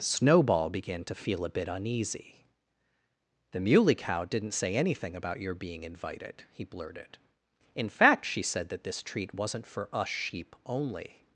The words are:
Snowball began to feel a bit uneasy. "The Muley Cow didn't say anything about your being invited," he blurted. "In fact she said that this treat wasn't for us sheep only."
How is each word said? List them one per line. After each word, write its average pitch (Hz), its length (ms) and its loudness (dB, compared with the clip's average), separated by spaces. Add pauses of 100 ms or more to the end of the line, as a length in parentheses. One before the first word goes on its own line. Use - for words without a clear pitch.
Snowball 120 680 6
began 90 340 -4
to 95 120 -8
feel 90 300 -2
a 85 40 -4
bit 87 180 -2
uneasy. 101 800 -4 (1040)
"The 92 80 -4
Muley 131 360 8
Cow 87 300 -2
didn't 107 260 -2
say - 240 -2
anything 131 400 -2
about 87 240 -6
your 92 140 -4
being 85 300 -8
invited," 82 680 -10
he - 120 -10
blurted. 82 540 -12 (580)
"In 117 140 -2
fact - 360 6
she - 160 -4
said - 280 -2
that 92 140 -6
this - 200 -6
treat - 300 -6
wasn't 107 320 -4
for - 280 -8
us 104 160 0
sheep - 460 -6 (100)
only." 120 600 -6 (100)